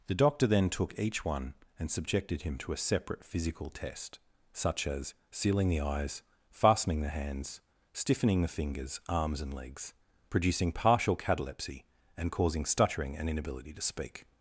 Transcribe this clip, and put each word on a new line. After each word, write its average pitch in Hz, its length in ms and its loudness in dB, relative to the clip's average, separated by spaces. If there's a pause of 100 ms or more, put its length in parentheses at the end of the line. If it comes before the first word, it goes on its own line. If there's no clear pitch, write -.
The 98 80 0
doctor 135 320 4
then 101 220 6
took - 280 -2
each 107 260 -2
one 69 320 -4 (240)
and 80 120 -4
subjected 92 500 -2
him 76 180 -4
to - 140 -6
a 73 40 -4
separate - 460 -2
physical 82 460 -4
test, - 500 -12 (340)
such - 340 -2
as 71 260 -4 (180)
sealing 98 380 2
the 80 100 2
eyes, 71 440 -2 (280)
fastening 92 500 4
the 73 80 -2
hands, 71 540 -6 (320)
stiffening - 480 2
the 82 80 2
fingers, 71 600 -4
arms, 78 320 0
and 69 120 -6
legs, 65 400 -12 (360)
producing 87 440 2
partial 113 420 4
catalepsy 69 720 -4 (320)
and 85 140 -2
causing 80 340 0
stuttering 76 520 0
and 80 120 -2
inability 76 440 -4
to 76 80 -12
speak. - 460 -8 (140)